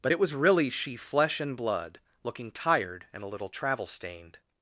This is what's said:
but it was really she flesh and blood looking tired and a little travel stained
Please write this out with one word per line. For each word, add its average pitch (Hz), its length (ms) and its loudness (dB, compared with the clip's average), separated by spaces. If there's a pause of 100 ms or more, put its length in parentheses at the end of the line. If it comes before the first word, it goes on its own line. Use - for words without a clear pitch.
but 139 120 2
it 170 80 2
was 170 140 2
really 156 360 4
she - 260 -6
flesh 147 440 2
and 143 160 -4
blood 95 440 -2 (220)
looking 117 280 -8
tired 95 640 0
and 101 100 -10
a 101 60 -8
little 101 200 -6
travel 127 380 -2
stained 85 520 -12 (240)